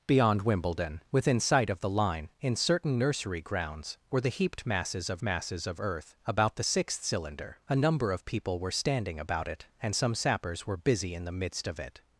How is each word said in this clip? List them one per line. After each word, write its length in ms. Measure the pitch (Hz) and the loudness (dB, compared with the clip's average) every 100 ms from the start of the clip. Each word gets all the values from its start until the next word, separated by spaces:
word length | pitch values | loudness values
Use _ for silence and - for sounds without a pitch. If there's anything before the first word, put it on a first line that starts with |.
| - | 6
Beyond 340 | 135 113 104 | 6 6 6
Wimbledon, 600 | 107 98 87 85 82 78 _ | 4 4 2 0 -4 -6 _
within 280 | 135 147 120 | 2 4 2
sight 300 | - 139 107 | 4 4 4
of 100 | 95 | -2
the 100 | 98 | 0
line, 400 | 101 101 80 78 _ | 2 2 0 -8 _
in 140 | 135 | -2
certain 420 | 113 - 170 151 123 | 0 2 2 2 2
nursery 440 | 135 139 101 87 | 2 0 -4 -6
grounds, 560 | - 98 80 78 - - _ | -2 -2 -2 -6 -12 -14 _
were 100 | 135 | 0
the 100 | 123 | 0
heaped 360 | - 185 - | 0 0 0
masses 440 | 127 95 87 95 85 | -2 0 0 -4 -4
of 140 | 90 | -2
masses 460 | 107 87 - 90 95 | 0 -2 -2 -6 -6
of 140 | 87 | -4
earth 360 | 104 80 - _ - | -4 -4 -10 _ -4
about 300 | 110 110 - | 2 2 2
the 80 | |
sixth 400 | 113 190 175 - | 0 0 0 -4
cylinder. 540 | - 101 76 73 - - - | -2 -2 -4 -8 -12 -14 0
A 80 | 135 | 2
number 360 | 156 156 117 | 4 2 0
of 120 | 92 | 0
people 340 | - 110 - 90 | -2 -4 -2 -2
were 120 | 92 | -2
standing 480 | - 147 135 92 78 | 0 0 0 -2 -6
about 300 | 73 82 80 | -4 -4 -4
it, 180 | 80 - _ | -8 -12 _
and 140 | 107 | -4
some 200 | 104 123 | 0 0
sappers 520 | 113 143 110 90 85 - | 0 0 0 -2 -6 -6
were 100 | 92 | -2
busy 380 | 139 110 92 | 0 0 -2
in 100 | 85 | -6
the 80 | 87 | -6
midst 360 | 87 92 - - | -4 -4 -4 -6
of 100 | 78 | -8
it. 220 | 76 - _ | -12 -14 _